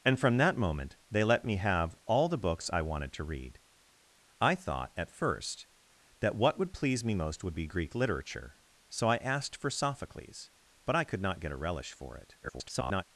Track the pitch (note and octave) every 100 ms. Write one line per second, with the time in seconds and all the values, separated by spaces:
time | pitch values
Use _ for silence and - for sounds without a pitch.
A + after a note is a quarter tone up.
0 | B2+ C3 C3 A#2+ D#3+ C3 F#2 D2 C#2 -
1 | _ G#2 G#2+ A#2 B2+ G2 G2+ F2+ E2 -
2 | - A#2+ E3 D#3+ F2+ E2 - F2 D#2 D2+
3 | C#2 - D#2 C#2+ B1+ - _ _ _ _
4 | _ _ _ _ A#2+ F#3 - C2 B1+ -
5 | E2 - D#3 A#1+ - - - _ _ _
6 | _ _ A2 G#2 B2+ - F#3 - C#3 B2+
7 | A2+ G2+ D#2 - F#2 E2+ D#2 F2+ D#2 A#2+
8 | B2+ D2 - - A1+ - _ _ _ -
9 | A2+ A#2 B2+ C#3 C3+ - C#3+ - C#3+ C3+
10 | - - - G#2 - _ _ _ - D#3
11 | D#3 F#2+ G2 F2 E2 C2+ D#2+ D#2+ - -
12 | C2 A#1+ - - - - - - B2+ F#2+
13 | -